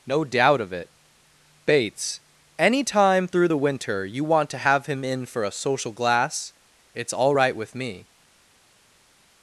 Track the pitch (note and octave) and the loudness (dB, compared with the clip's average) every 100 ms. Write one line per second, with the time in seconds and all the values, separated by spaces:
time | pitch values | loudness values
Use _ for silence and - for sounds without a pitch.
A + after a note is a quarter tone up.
0 | - D3 D3 A#2+ C3 C#3 G2 F2+ E2 _ | -2 -2 0 4 4 4 0 -8 -12 _
1 | _ _ _ _ _ _ - D3 G#2+ - | _ _ _ _ _ _ 2 2 2 -6
2 | - - _ _ _ - F3+ C4 C#4 G#3+ | -10 -10 _ _ _ 0 2 2 0 2
3 | G3 F#3 F3+ F3+ F3 D3+ C#3+ C3+ - G2 | 4 2 0 0 2 2 0 -2 -6 -6
4 | F#2+ A#2+ D#3 D#3+ D3 C3 C3 C#3 C#3 C3+ | -6 -6 0 0 0 -2 2 2 0 -6
5 | C3 C3 B2 B2 G2+ - C#3+ C3+ B2 G#2+ | -4 -6 -6 -4 -6 -4 -4 -4 -6 -2
6 | A#2+ A#2+ C#3 - - _ _ _ _ A#2 | 2 2 2 -4 -10 _ _ _ _ -10
7 | A#2 F#2 C3+ C#3 C3 A2 G#2+ A#2+ B2+ F2+ | -8 0 2 4 2 0 -10 -8 -10 -10
8 | - _ _ _ _ _ _ _ _ _ | -18 _ _ _ _ _ _ _ _ _
9 | _ _ _ _ | _ _ _ _